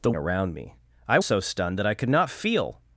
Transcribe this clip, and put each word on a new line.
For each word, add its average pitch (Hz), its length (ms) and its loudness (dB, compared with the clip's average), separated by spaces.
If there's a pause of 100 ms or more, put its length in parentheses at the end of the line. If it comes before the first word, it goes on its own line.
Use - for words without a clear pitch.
The 120 120 4
around 87 400 0
me. 62 200 -14 (320)
I 123 160 4
so 101 160 2
stunned 92 400 -2
that 101 80 0
I 104 80 0
could 123 140 -2
not 156 200 4
feel! 180 520 -2 (160)